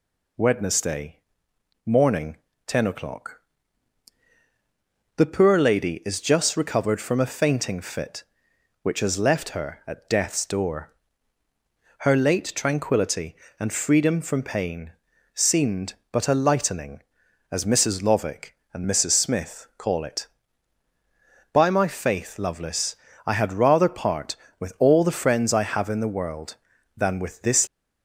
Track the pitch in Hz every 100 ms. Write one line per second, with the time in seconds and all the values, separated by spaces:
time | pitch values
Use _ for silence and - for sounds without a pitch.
0 | _ _ _ - 117 117 98 - 87 73
1 | 73 _ _ _ _ _ _ _ - 120
2 | 143 92 78 - _ _ - 123 107 -
3 | 73 - - - _ _ _ _ _ _
4 | - _ _ _ _ _ _ _ _ _
5 | _ - 156 - 190 190 135 101 90 82
6 | 101 98 - 160 - - 151 120 104 107
7 | - 123 127 - 151 131 - 92 - -
8 | 73 - _ _ _ _ _ _ 95 -
9 | 101 90 113 156 - 92 71 - - 80
10 | _ 107 92 - - 98 92 76 - _
11 | _ _ _ _ _ _ _ _ _ _
12 | 143 135 135 185 - - 139 147 - 117
13 | 95 - 80 _ - _ 107 - - 151
14 | 151 165 156 139 127 107 90 85 80 -
15 | _ _ _ - - 170 135 95 92 -
16 | _ 120 127 135 139 143 - 87 71 76
17 | _ _ _ _ _ 92 95 120 113 95
18 | 104 107 80 67 - _ _ 87 90 92
19 | 87 - - 113 80 - - _ - 87
20 | 76 - - _ _ _ _ _ _ _
21 | _ _ _ _ _ 147 170 190 185 -
22 | 131 95 - - 98 87 82 - - -
23 | _ - - 104 104 95 127 156 175 -
24 | 104 80 - - - _ 92 - 127 160
25 | 170 - 131 117 113 110 101 107 104 107
26 | 110 95 87 78 78 - _ _ _ -
27 | 98 92 90 - 110 127 - _ _ _